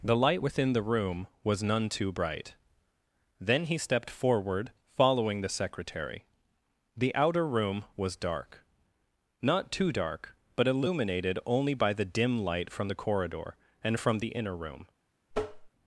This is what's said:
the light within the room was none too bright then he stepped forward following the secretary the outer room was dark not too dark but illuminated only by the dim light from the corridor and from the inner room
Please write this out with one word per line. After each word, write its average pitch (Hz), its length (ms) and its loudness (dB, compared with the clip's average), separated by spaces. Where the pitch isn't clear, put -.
the 113 120 4
light 147 260 4
within 135 360 2
the 113 80 4
room 98 440 0
was 104 180 2
none 107 280 2
too 98 240 -2
bright 80 420 -4
then 120 240 2
he 160 140 -2
stepped - 320 0
forward 107 600 0
following 120 440 4
the 95 80 -2
secretary - 760 -6
the 127 200 2
outer 165 300 2
room 107 380 0
was 95 180 -2
dark - 500 -6
not 160 300 0
too 190 180 0
dark 82 460 -4
but 123 120 2
illuminated 123 800 0
only 139 260 2
by 107 220 2
the 104 100 0
dim 117 320 0
light 87 340 -2
from 101 180 -4
the 98 80 -4
corridor 85 600 -4
and 113 140 0
from 110 200 2
the 113 140 -4
inner 101 240 -4
room 78 300 -10